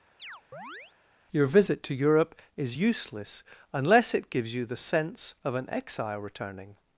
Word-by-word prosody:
Your 145 Hz, -2 st, +3 dB
visit 165 Hz, 0 st, +4 dB
to 145 Hz, -, -5 dB
Europe 155 Hz, +4 st, +3 dB, 0.2 s
is 130 Hz, -3 st, -5 dB
useless 155 Hz, -, -2 dB, 0.3 s
unless 215 Hz, -, +5 dB
it -, -, -2 dB
gives 120 Hz, -4 st, -3 dB
you 125 Hz, -1 st, -3 dB
the 125 Hz, +1 st, -8 dB
sense 160 Hz, -1 st, 0 dB
of 140 Hz, -3 st, -3 dB
an 130 Hz, 0 st, -4 dB
exile 105 Hz, -5 st, -5 dB
returning. 100 Hz, 0 st, -12 dB
135 Hz, 140 wpm, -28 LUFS, 110-155 Hz, 0.3 s, unless